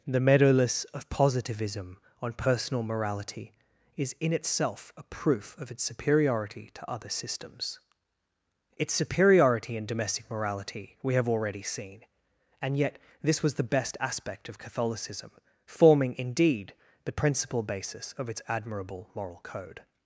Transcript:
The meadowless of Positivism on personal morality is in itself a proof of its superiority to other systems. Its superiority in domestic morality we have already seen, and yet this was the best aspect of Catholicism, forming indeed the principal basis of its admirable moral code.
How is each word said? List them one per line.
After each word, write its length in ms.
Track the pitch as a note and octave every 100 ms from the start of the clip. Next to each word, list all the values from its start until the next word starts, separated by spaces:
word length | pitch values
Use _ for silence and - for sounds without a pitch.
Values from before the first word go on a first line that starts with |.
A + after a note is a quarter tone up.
| -
The 120 | B2+
meadowless 640 | C3 C#3 C#3 C3 B2 - -
of 120 | - -
Positivism 880 | - C#3+ B2+ - A2 G#2+ G2+ F#2 F#2+ _ _
on 100 | A#2+
personal 480 | - C3 B2 - B2
morality 680 | A2+ A2+ G#2+ G2+ G2+ - G#2+ _ _ _ _
is 200 | - C3+ -
in 140 | D#3+
itself 580 | E3 - - C#3 G#2 - -
a 60 |
proof 520 | - - D#3+ A2+ - -
of 100 | B2+
its 140 | B2
superiority 880 | - - - D3+ D3 A2+ G#2 - A2
to 160 | - -
other 180 | A#2+ -
systems. 720 | - - - D#3 - - - _ _ _ _ _ _ _ _ _ -
Its 180 | D3+
superiority 840 | - D#3 - G3 F#3 C3+ A#2 - A2+
in 80 |
domestic 420 | G#2+ A2+ G#2 - -
morality 720 | A2 G#2+ G2+ G2+ A2+ G2 _
we 100 | C3+
have 160 | B2+ A#2+
already 320 | A2+ G#2+ G2+
seen, 420 | G2 - G2 - - _ _ _ _ _
and 120 | C3+ C#3
yet 200 | C#3+ - _ _
this 220 | D3 D#3
was 100 | D#3
the 160 | - B2
best 240 | C3+ - -
aspect 500 | B2+ - - F#2+ -
of 80 | G#2
Catholicism, 720 | A#2+ - A#2 A2 - G#2 A2+ - _ _ _
forming 480 | - E3 D3 C3
indeed 580 | B2 B2+ B2 E3 A#2 F#2+ _ _ _
the 60 | -
principal 500 | - D3+ C3+ - B2
basis 540 | G#2+ G2+ - - - -
of 100 | A#2+
its 140 | A2 -
admirable 640 | A2+ A2 G#2 F#2+ F#2 -
moral 260 | A2 F#2+ F2
code. 400 | - G#2 F2+ - _ _